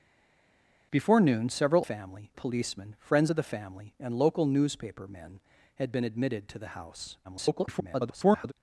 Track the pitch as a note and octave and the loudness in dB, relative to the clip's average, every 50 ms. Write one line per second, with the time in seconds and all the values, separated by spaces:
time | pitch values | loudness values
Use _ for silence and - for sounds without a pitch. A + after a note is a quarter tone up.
0 | _ _ _ _ _ _ _ _ _ _ _ _ _ _ _ _ _ _ - C#3 | _ _ _ _ _ _ _ _ _ _ _ _ _ _ _ _ _ _ -2 0
1 | - - A3 A#3 G3 C#3+ A#2+ A2 A2+ B2+ - - D3+ C#3 D#3 F3 E3 - A2+ G#2 | 4 6 6 8 8 6 4 4 0 -4 0 0 2 4 4 2 2 0 -8 -8
2 | G2 F#2+ F#2+ G#2 G#2+ - _ - - C3 A#2+ A#2+ A#2 - - G2 G2 G#2+ G#2+ _ | -8 -14 -14 -16 -18 -20 _ -8 -6 -4 -2 -2 -4 -4 -8 -12 -14 -16 -16 _
3 | _ - D3+ D3 D#3 D3+ E3+ D#3+ C#3+ - - G#2 G#2 F#2+ F#2+ F#2+ G#2 G#2 _ _ | _ 2 4 4 4 4 2 -2 -2 -4 -8 -8 -8 -12 -14 -16 -18 -18 _ _
4 | C3+ B2 A#2 A#2+ C#3 D#3+ E3 F3+ D#3+ C#3+ C3+ C#3 C#3+ C#3+ - - - G#2 - - | -8 -6 0 4 2 4 4 2 2 2 4 2 2 0 -2 -6 -12 -14 -12 -14
5 | G2 G2 G2 F2+ D#2+ E2 F#2+ G2+ _ _ _ _ _ _ _ - C3+ B2+ A#2 B2+ | -16 -14 -14 -16 -16 -16 -18 -20 _ _ _ _ _ _ _ -6 -6 -4 -2 -4
6 | A#2+ A#2 G#2+ A#2 C3 C3+ B2 G#2 G2 - - G#2+ G#2+ F#2 - F#2+ E2+ E2 - - | -4 -2 -2 -2 -2 -2 -2 -6 -8 -12 -14 -14 -14 -12 -12 -14 -14 -14 -14 -16
7 | - - - _ _ F#2+ F#2 F#2 - D3+ D3+ - - - - - - F2+ - - | -16 -16 -18 _ _ -16 -14 0 0 0 2 2 -4 -4 -4 -6 -6 -4 -4 -4
8 | - - - - - F#3+ G#3+ - - - - _ | -4 -4 -6 2 4 4 4 4 0 -12 -12 _